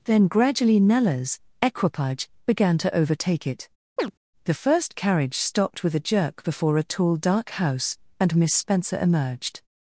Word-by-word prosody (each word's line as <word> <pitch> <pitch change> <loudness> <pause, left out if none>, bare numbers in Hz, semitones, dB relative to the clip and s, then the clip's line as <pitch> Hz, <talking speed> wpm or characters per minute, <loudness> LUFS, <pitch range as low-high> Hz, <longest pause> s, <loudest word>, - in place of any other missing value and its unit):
Then 215 -4 +5
gradually 230 +1 +3
Nella's 195 - +2 0.2
equipage 160 - -1 0.2
began 210 -8 +3
to 185 - -2
overtake 160 0 0
it. 130 - -7 0.8
The 165 - +1
first 310 - 0
carriage 160 -10 0
stopped 195 -1 0
with 170 -2 0
a 155 -1 -2
jerk 195 -6 -1
before 155 -1 0
a 155 - +1
tall 170 0 0
dark 185 +7 0
house, 140 -9 -2 0.2
and 175 -3 +2
Miss 165 -2 +4
Spencer 190 -2 +2
emerged. 140 -8 -1
175 Hz, 145 wpm, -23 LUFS, 155-205 Hz, 0.8 s, Then